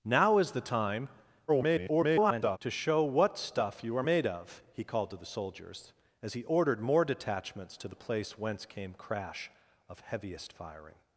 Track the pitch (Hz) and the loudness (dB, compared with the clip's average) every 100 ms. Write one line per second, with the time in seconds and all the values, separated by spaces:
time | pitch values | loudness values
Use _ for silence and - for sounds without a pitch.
0 | 107 127 202 214 175 127 - 120 104 107 | 4 6 8 6 4 -2 -2 0 0 -2
1 | 135 - - _ - 143 151 165 - 156 | -6 -14 -20 _ 2 4 4 2 2 2
2 | 156 180 208 117 107 95 120 - 156 156 | 4 4 4 4 0 0 -4 -2 2 2
3 | 151 135 202 - - - 104 - 117 120 | 4 4 2 0 -6 -2 -2 -4 -4 -2
4 | 135 170 120 87 85 - - - 107 113 | 2 2 0 -4 -12 -20 -16 -12 -4 -4
5 | 95 95 90 - 95 90 87 90 - _ | -4 -8 -10 -6 -6 -8 -16 -16 -20 _
6 | _ _ 110 123 117 165 156 110 117 156 | _ _ -10 -8 0 2 2 2 2 2
7 | 156 131 - 95 - 104 90 - 101 - | 2 -2 -2 -4 -6 -14 -14 -12 -12 -12
8 | - 110 98 - 110 101 - - 95 90 | -4 -4 -4 -6 -6 -6 -10 -10 -12 -12
9 | - 104 92 - - _ _ _ _ 87 | -8 -6 -6 -10 -14 _ _ _ _ -20
10 | - 110 98 85 - - 85 78 78 78 | -10 -8 -8 -12 -14 -14 -14 -14 -18 -20
11 | _ | _